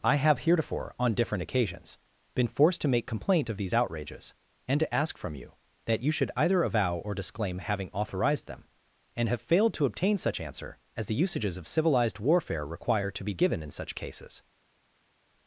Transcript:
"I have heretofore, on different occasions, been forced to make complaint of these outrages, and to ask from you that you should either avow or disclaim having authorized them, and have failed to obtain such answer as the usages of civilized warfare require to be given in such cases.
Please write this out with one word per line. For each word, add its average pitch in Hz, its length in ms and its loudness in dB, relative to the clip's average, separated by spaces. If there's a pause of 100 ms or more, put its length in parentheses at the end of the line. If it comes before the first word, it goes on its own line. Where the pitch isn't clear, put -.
"I 120 120 4
have 147 240 4
heretofore, 156 600 0
on 123 140 2
different 101 300 0
occasions, 92 560 -2 (340)
been 120 140 2
forced 160 340 4
to 151 60 0
make 123 180 2
complaint 139 460 0
of 101 60 -4
these 98 180 0
outrages, 87 580 -2 (340)
and 143 140 0
to - 140 0
ask 143 240 0
from 80 160 -6
you - 220 -12 (280)
that 113 160 0
you 131 100 2
should 143 280 -2
either 175 260 2
avow 95 320 2
or 101 180 -4
disclaim 95 440 -4
having 95 320 -4
authorized 107 560 -2
them, - 200 -12 (480)
and 117 140 0
have 120 140 -2
failed 202 320 2
to 151 100 0
obtain 185 320 2
such - 240 -2
answer 73 380 -8 (180)
as 110 120 -4
the 110 120 0
usages 107 380 0
of 85 100 -6
civilized 135 500 2
warfare 101 480 0
require 98 440 0
to - 140 -8
be 98 100 -2
given 110 280 2
in 76 100 -6
such - 220 -6
cases. - 480 -8 (1040)